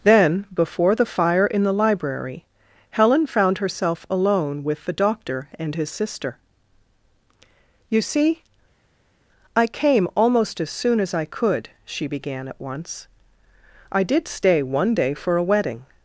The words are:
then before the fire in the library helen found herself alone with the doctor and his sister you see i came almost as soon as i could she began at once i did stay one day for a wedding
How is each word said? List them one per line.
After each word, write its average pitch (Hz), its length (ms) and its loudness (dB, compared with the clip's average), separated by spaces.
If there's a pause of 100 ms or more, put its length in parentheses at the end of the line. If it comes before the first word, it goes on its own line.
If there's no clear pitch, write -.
then 196 480 6
before 175 440 2
the 233 100 0
fire 180 400 2
in 202 180 0
the 196 100 2
library 156 720 -2 (480)
helen 254 360 4
found 196 320 2
herself 180 500 -2
alone 185 540 0
with 147 220 -4
the 180 80 -4
doctor 175 560 -2 (100)
and 156 160 -6
his 160 160 -4
sister - 460 -6 (1500)
you 220 140 2
see 302 400 0 (1160)
i 233 100 2
came 247 480 2
almost 233 460 0
as 156 100 -4
soon 240 300 0
as 185 120 -4
i 165 120 -4
could 151 440 -4 (160)
she - 220 -8
began 139 420 -8
at - 140 -12
once 135 460 -10 (840)
i 196 120 0
did 277 240 0
stay 175 340 2
one 139 320 0
day 143 220 0
for 175 200 -2
a 175 80 2
wedding 170 440 -2 (180)